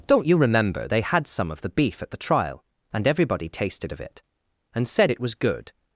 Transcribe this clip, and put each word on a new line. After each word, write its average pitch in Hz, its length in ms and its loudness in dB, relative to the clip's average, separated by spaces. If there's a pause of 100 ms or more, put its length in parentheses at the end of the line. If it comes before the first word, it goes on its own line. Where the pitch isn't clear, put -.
"Don't 240 180 4
you 170 120 6
remember 110 500 2
they 107 160 2
had 156 260 -2
some 85 240 -4
of 76 80 -10
the 92 100 -6
beef 135 320 -2
at - 80 -10
the - 140 -12
trial, 87 400 -2 (300)
and 110 120 -2
everybody 123 440 0
tasted - 420 -6
of - 80 -10
it, - 220 -16 (520)
and 123 140 -2
said 190 240 2
it 123 120 -2
was 117 120 -4
good 73 380 -4 (240)